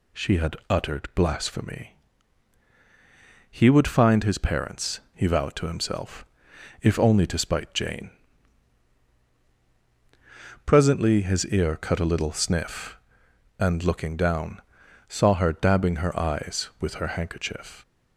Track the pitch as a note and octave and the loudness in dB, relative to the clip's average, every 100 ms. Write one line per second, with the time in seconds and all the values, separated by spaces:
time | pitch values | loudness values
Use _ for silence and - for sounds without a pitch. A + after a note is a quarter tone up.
0 | _ - - F2+ D#2+ - _ F2+ - C#2+ | _ -10 0 0 0 -6 _ -2 -2 -8
1 | - - E2 D2+ - - - - - _ | -6 0 0 0 -6 -8 -10 -14 -16 _
2 | _ _ _ _ _ _ _ _ _ _ | _ _ _ _ _ _ _ _ _ _
3 | _ _ _ _ _ - A#2 C#3+ C#3+ - | _ _ _ _ _ 4 6 6 4 4
4 | A2+ A2 G#2+ F2+ - D#2 C2+ - - - | 4 4 2 -2 -2 -2 -6 -8 -10 -10
5 | _ - F#2 E2 C#2 - E2+ E2 - - | _ -4 0 0 -2 -8 -8 -8 -8 -8
6 | - - - _ _ - - - A2 G2+ | -10 -16 -20 _ _ -20 -20 0 2 4
7 | A2+ G#2+ E2+ E2 - D#2+ - - D#2+ D#2 | 4 4 2 -2 -2 -4 -4 -8 -6 -8
8 | - _ _ _ _ _ _ _ _ _ | -14 _ _ _ _ _ _ _ _ _
9 | _ _ _ _ _ _ _ _ _ _ | _ _ _ _ _ _ _ _ _ _
10 | _ _ _ - - - - D3 C#3 C3+ | _ _ _ -20 -20 -12 4 6 6 2
11 | A2+ G#2+ F2+ F#2 - G2+ E2 D#2 - F2 | 2 2 2 -2 0 0 0 -2 -4 0
12 | E2 E2 D#2 - - E2+ - - - - | 0 0 -2 -4 -2 -2 -4 -12 -14 -18
13 | _ _ _ _ _ - F#2+ E2+ E2+ D#2+ | _ _ _ _ _ -4 -2 0 -2 -2
14 | D#2+ D#2+ F2 E2 D#2+ - _ _ - _ | -8 -2 -2 -2 -6 -12 _ _ -20 _
15 | _ - G#2 F2+ F2 D#2 F#2+ F#2+ F#2 E2 | _ 2 2 4 0 2 2 2 2 -2
16 | F2 E2+ E2 D2+ - - - _ - - | -4 -2 -4 -4 -6 -10 -10 _ -8 -6
17 | E2 - E2 - - - - - _ _ | -6 -6 -8 -8 -10 -10 -16 -20 _ _
18 | _ | _